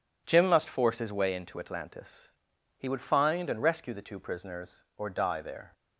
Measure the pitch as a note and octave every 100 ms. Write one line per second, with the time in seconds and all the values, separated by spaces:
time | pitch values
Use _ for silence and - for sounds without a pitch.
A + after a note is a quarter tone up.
0 | _ _ - E3 F#3 E3 - - A#2+ A2
1 | A2+ G2+ F#2+ F#2 F2 - - F2 E2 -
2 | - - - _ _ _ _ _ C3 C3
3 | - C#3+ D3 F3 E3+ A2 C#3+ D#3+ - G2+
4 | - G2 - F2+ G2 F2 F2+ - _ -
5 | G#2 G2 F#2+ E2 D#2 B1 G#1 _ _